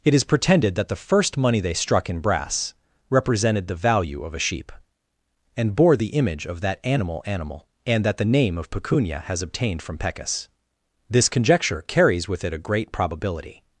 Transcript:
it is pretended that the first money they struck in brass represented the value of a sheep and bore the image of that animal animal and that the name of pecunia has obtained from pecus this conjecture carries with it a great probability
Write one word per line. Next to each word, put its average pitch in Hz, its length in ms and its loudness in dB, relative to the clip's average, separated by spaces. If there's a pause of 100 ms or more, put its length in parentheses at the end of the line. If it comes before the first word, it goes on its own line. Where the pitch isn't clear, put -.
it 147 120 6
is 135 80 4
pretended 147 520 4
that 104 120 -2
the 90 80 -4
first - 420 0
money 123 220 2
they 87 160 -2
struck - 340 0
in 85 120 -4
brass 76 520 -2 (380)
represented 110 560 2
the 92 80 -6
value 85 480 0
of 78 100 -10
a 80 60 -8
sheep - 320 -6 (840)
and 110 200 -2
bore 156 200 6
the 113 200 -4
image 92 320 0
of 85 140 -8
that 95 220 -2
animal 110 440 -2
animal 78 400 -8 (180)
and 117 180 2
that 104 140 0
the 110 160 2
name 117 240 2
of 85 140 -8
pecunia 95 540 -2
has 90 180 -4
obtained 90 400 -6
from 82 160 -10
pecus - 480 -6 (600)
this 120 220 2
conjecture 123 540 0
carries 110 440 2
with 92 160 -4
it 85 100 -4
a 80 40 -8
great 104 340 -4
probability 85 680 -6 (200)